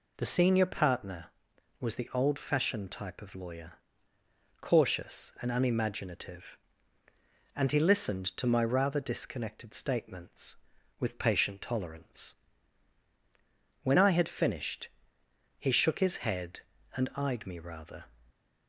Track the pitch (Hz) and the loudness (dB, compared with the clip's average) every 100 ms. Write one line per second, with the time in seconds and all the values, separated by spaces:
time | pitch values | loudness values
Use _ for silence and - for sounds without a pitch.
0 | _ - 123 - 180 185 185 - 147 127 | _ -4 0 4 4 4 2 4 4 4
1 | 98 87 - _ _ _ _ _ 120 - | -2 -10 -12 _ _ _ _ _ -4 -4
2 | 123 127 139 143 - 135 - 113 95 - | -4 0 2 0 -2 -2 0 -4 -6 -6
3 | 98 - 98 92 90 82 82 - _ _ | -8 -8 -12 -10 -10 -10 -12 -16 _ _
4 | _ _ _ _ _ _ - 165 143 - | _ _ _ _ _ _ 4 6 6 0
5 | - - - - 123 123 131 117 110 101 | -6 -10 -10 -6 -2 2 2 2 0 -2
6 | 95 87 - 87 - - _ _ _ _ | -10 -10 -12 -12 -16 -20 _ _ _ _
7 | _ _ _ _ _ - 139 147 165 202 | _ _ _ _ _ 0 2 4 4 4
8 | - 95 95 - 123 120 117 127 139 143 | 2 -2 -4 -2 2 2 2 2 2 0
9 | - - - 123 113 - 107 - - 123 | -2 -4 -4 -6 -6 -8 -8 -4 -2 -2
10 | - 90 85 - - - _ - _ _ | -4 -14 -14 -10 -10 -10 _ -20 _ _
11 | 127 - 120 98 - 98 - 117 87 80 | -4 0 2 2 0 -4 -6 -4 -4 -10
12 | - - - - _ _ _ _ _ _ | -16 -12 -12 -14 _ _ _ _ _ _
13 | _ _ _ _ _ _ _ _ 131 147 | _ _ _ _ _ _ _ _ 2 6
14 | 196 170 170 - 147 82 - - - _ | 6 4 0 0 0 0 -8 -10 -14 _
15 | _ _ _ _ _ _ 135 120 - - | _ _ _ _ _ _ 0 2 2 2
16 | 185 - 120 92 87 - _ _ _ - | 0 0 -2 -2 -4 -12 _ _ _ -4
17 | 127 - 143 120 98 87 82 80 78 85 | -2 0 -2 -2 -6 -8 -8 -10 -12 -14
18 | - - - _ _ _ | -16 -20 -20 _ _ _